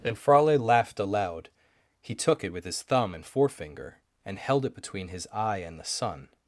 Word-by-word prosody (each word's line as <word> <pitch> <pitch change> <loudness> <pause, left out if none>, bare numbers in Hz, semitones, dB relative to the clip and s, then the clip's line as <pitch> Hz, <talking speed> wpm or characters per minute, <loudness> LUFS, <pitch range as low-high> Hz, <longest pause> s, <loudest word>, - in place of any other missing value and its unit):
And 115 -2 -3
Frale 145 +4 +7
laughed 115 -2 +3
aloud. 100 -5 -3 0.5
He - - -9
took - - +2
it 100 - -4
with 90 0 -10
his 85 -2 -4
thumb 120 -9 +1
and 80 0 -14
forefinger 135 - -3 0.2
and 100 0 -10
held 135 +5 +1
it - - -5
between 100 -9 -10
his 90 -1 -10
eye 110 -2 -2
and 85 -2 -12
the - - -17
sun. - - -4
105 Hz, 195 wpm, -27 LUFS, 90-135 Hz, 0.5 s, Frale